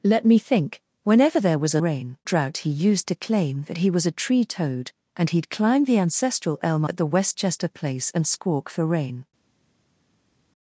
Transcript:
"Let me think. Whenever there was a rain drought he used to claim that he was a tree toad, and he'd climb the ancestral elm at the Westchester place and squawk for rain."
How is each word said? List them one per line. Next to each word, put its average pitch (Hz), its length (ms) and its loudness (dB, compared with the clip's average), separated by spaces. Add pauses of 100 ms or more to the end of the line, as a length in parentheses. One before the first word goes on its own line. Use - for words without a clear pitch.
"Let 220 220 2
me 226 140 8
think. 185 420 0 (220)
Whenever 262 360 4
there 170 200 2
was 151 160 -2
a 151 60 2
rain 135 440 -4
drought 151 360 -2
he 156 120 -4
used 180 380 0
to 175 60 -2
claim 147 520 -2
that 170 120 -10
he 190 100 2
was 175 160 0
a 170 60 0
tree 247 340 0
toad, 127 460 -4 (240)
and 170 140 0
he'd 170 200 0
climb 247 360 2
the 247 140 2
ancestral 175 640 -2
elm 156 260 0
at 175 80 -6
the 170 100 0
Westchester 180 640 -2
place 131 460 -6
and 160 120 0
squawk - 440 -4
for 165 160 -2
rain." 135 400 -4 (1300)